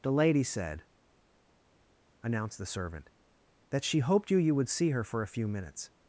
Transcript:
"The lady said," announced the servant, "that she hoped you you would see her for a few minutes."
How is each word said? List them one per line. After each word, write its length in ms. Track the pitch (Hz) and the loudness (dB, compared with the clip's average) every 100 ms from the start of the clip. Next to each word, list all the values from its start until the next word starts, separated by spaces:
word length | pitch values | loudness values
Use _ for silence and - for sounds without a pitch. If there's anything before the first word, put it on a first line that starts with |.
"The 80 | 135 | 2
lady 300 | 139 160 147 | 4 6 4
said," 440 | 127 110 82 78 _ _ _ _ _ _ _ _ _ _ _ _ _ _ | 2 -2 -6 -8 _ _ _ _ _ _ _ _ _ _ _ _ _ _
announced 340 | 117 113 107 - | -4 -2 -4 -8
the 80 | |
servant, 460 | 95 98 90 80 - _ _ _ _ _ _ | -8 -6 -6 -8 -16 _ _ _ _ _ _
"that 140 | 139 | -4
she 140 | - 156 | 0 0
hoped 320 | 127 202 - | 2 2 2
you 80 | 190 | 2
you 160 | 160 | 4
would 160 | 139 127 | 2 0
see 200 | - 170 | 0 0
her 140 | 127 | 0
for 200 | 110 113 | -2 -4
a 100 | 107 | -4
few 140 | - 107 | -4 -4
minutes." 420 | 104 82 - - _ | -4 -8 -14 -18 _